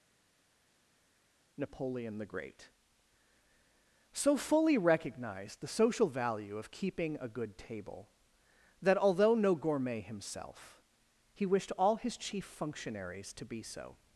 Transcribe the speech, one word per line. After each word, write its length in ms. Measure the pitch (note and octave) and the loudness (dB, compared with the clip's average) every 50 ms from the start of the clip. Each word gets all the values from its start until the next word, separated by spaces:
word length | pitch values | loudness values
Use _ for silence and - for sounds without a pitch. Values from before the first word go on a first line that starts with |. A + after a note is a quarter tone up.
| _ _ _ _ _ _ _ _ _ _ _ _ _ _ _ _ _ _ _ _ _ _ _ _ _ _ _ _ _ _ _ | _ _ _ _ _ _ _ _ _ _ _ _ _ _ _ _ _ _ _ _ _ _ _ _ _ _ _ _ _ _ _
Napoleon 600 | - C#3 - - - C#3 C3 B2+ B2 A#2 A2 G#2 | -8 -8 -8 -6 -6 -6 -4 -4 -6 -6 -6 -8
the 80 | G#2+ G#2+ | -8 -10
Great 440 | G2+ - F#2 C#2 C2+ - - - - _ _ _ _ _ _ _ _ _ _ _ _ _ _ _ _ _ _ _ _ _ _ _ _ _ _ _ _ - | -8 -8 -10 -10 -10 -16 -20 -20 -20 _ _ _ _ _ _ _ _ _ _ _ _ _ _ _ _ _ _ _ _ _ _ _ _ _ _ _ _ -8
so 220 | - - C#4 D4 | 2 2 4 4
fully 400 | A#3 - - D4+ D#4 D#4+ D#4+ D4+ | 4 2 2 4 4 6 4 4
recognized 840 | A#3 F3 E3+ D#3+ D#3+ - C#3+ A2+ A#2+ B2 A2+ F#2+ F#2+ G2+ G#2+ - _ | 4 6 4 4 4 2 -8 -10 -8 -8 -8 -8 -10 -12 -14 -12 _
the 60 | - | -12
social 400 | - - - A3 A#3 - - A#3 | -8 2 4 4 4 6 2 2
value 480 | D#3 B2 C3 A#2+ A#2+ A2+ G#2+ G#2 G2+ G2+ | 2 2 0 0 0 -2 -2 -6 -8 -8
of 140 | G#2+ G#2+ - | -8 -8 -10
keeping 480 | - - G3 F#3 - - E3+ D#3 D3+ C#3+ | -8 -4 -4 -4 -2 -2 -4 -4 -4 -6
a 80 | C3 | -8
good 300 | A#2 A2 B2 A2+ G#2+ G2 | -8 -6 -6 -6 -6 -8
table 520 | - - - A#2 G#2+ G2+ - - F2+ - _ _ _ _ _ _ _ _ _ _ _ _ _ _ _ | -16 -14 -12 -12 -10 -10 -12 -14 -14 -16 _ _ _ _ _ _ _ _ _ _ _ _ _ _ _
that, 160 | - F#3+ F#3+ | 2 4 4
although 380 | F#3 G3 G3+ F3+ E3+ G#3 A3 A#3 | 6 6 4 6 6 6 6 6
no 220 | A3+ G3+ G3 F#3 | 6 6 4 4
gourmet 460 | C#3+ C3+ D#3+ D3+ C#3 B2+ B2+ A#2+ A2 | 4 2 0 2 2 0 0 -2 -4
himself, 840 | G2 A2 A2 G2+ G2+ - - F#2 - C#2 C2+ - - - - - _ _ _ _ _ _ _ _ _ _ _ | -6 -8 -10 -10 -10 -10 -10 -10 -10 -12 -14 -18 -20 -20 -20 -20 _ _ _ _ _ _ _ _ _ _ _
he 140 | - G3+ | -4 2
wished 240 | F#3 G3 F#3+ - - - - | 2 2 2 2 -2 0 4
all 160 | F#3 G3+ A3 | 4 4 4
his 200 | G3+ - A#3+ - | 2 -2 -6 -6
chief 280 | - - - G#3 G3 - | -6 -10 -8 -8 -8 -8
functionaries 880 | - - - E3+ D3+ C#3+ - - C3+ A2 G2+ F#2 F2+ F2 G2 G2+ - | -10 -8 -6 -6 -6 -6 -8 -8 -8 -6 -6 -6 -8 -8 -10 -12 -14
to 140 | - - - | -12 -14 -10
be 160 | A2 A#2+ A2+ | -8 -8 -10
so. 340 | G#2 - - - B1 B1+ - _ _ _ _ | -10 -10 -12 -12 -14 -14 -16 _ _ _ _